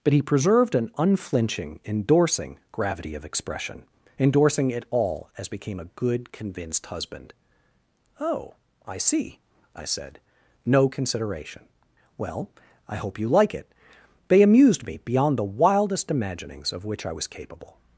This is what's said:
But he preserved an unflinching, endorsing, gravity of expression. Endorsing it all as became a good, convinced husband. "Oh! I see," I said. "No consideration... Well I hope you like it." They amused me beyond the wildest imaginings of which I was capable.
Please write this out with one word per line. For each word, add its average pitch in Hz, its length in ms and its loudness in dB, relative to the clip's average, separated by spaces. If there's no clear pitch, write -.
But 147 100 4
he 147 80 4
preserved 185 540 2
an 113 220 -2
unflinching, 113 880 0
endorsing, 107 720 0
gravity 80 420 -6
of 76 120 -10
expression. - 580 -6
Endorsing 139 540 4
it 117 180 -8
all 90 480 -2
as 101 100 -10
became 101 320 -8
a 87 120 -14
good, 123 400 -4
convinced 90 560 -8
husband. 82 460 -10
"Oh! 302 360 -6
I 95 100 -10
see," - 420 -2
I 76 100 -12
said. 71 340 -8
"No 135 240 6
consideration... 107 760 -6
Well 98 320 -6
I - 100 -8
hope 104 220 -8
you 110 100 -2
like 202 240 4
it." - 180 -12
They 190 140 8
amused 233 460 8
me - 180 -10
beyond 131 320 2
the 101 140 -4
wildest 190 580 2
imaginings 80 640 -4
of 92 100 -10
which 107 220 -6
I 85 80 -4
was 80 160 -6
capable. - 520 -16